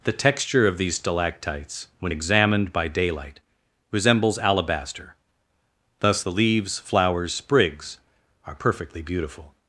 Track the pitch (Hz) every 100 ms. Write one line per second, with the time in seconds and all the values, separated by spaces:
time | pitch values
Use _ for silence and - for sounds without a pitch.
0 | - - 139 139 - 131 104 90 92 -
1 | - 87 85 - - 73 73 - - _
2 | 90 78 80 107 104 104 95 87 82 76
3 | 90 76 69 - _ _ _ _ _ 107
4 | 110 113 110 98 104 98 85 78 67 -
5 | 82 _ _ _ _ _ _ _ _ _
6 | 104 98 95 90 113 110 98 - - 101
7 | 92 87 87 - - 139 87 73 - -
8 | _ _ _ _ - - 123 - 85 85
9 | 80 90 78 - 76 _